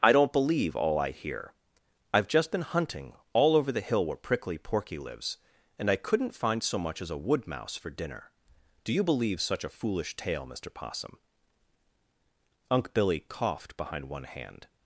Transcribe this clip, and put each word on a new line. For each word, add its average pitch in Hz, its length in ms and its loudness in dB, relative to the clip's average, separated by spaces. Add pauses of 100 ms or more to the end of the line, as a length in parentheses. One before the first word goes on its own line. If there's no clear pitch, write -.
"I 113 80 8
don't 139 220 6
believe 135 420 2
all 76 220 2
I 71 140 0
hear. 65 420 -8 (580)
I've 101 160 4
just 156 240 2
been 180 120 -2
hunting 139 500 -4 (200)
all 151 220 6
over 143 160 4
the 113 100 0
hill 101 240 2
where 76 120 -4
Prickly - 400 -2
Porky 101 400 -4
lives, 60 400 -8 (400)
and 101 140 2
I 98 40 6
couldn't 233 400 0
find 113 280 0
so - 160 0
much 82 220 -4
as 82 100 -6
a 76 60 -4
Wood 110 300 0
Mouse 62 280 -8
for - 160 -10
dinner. 71 400 -10 (520)
Do 113 100 -2
you 185 100 2
believe 120 360 2
such - 240 -2
a 78 60 -6
foolish 95 460 -4
tale, 73 320 -4
Mister - 240 -12
Possum?" - 480 -12 (1500)
Unc' 127 240 0
Billy 95 240 4
coughed - 580 -4
behind 73 320 -8
one 69 140 -8
hand. 50 420 -14 (200)